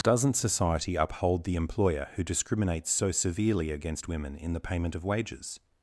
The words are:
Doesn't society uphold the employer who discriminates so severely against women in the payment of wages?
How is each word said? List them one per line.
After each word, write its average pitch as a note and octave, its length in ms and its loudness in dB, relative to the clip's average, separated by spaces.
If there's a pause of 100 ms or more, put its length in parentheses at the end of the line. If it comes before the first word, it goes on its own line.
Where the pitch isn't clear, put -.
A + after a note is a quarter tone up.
Doesn't B2 300 4
society F2 600 2
uphold F2 480 2
the F2+ 120 -2
employer E2 600 2
who F#2+ 80 -2
discriminates F2 680 0
so G2 220 2
severely F#2 580 2
against D2+ 400 -4
women D2 300 -4
in E2 160 -4
the D#2 80 -2
payment E2+ 340 -2
of E2 80 -6
wages? - 560 -4 (240)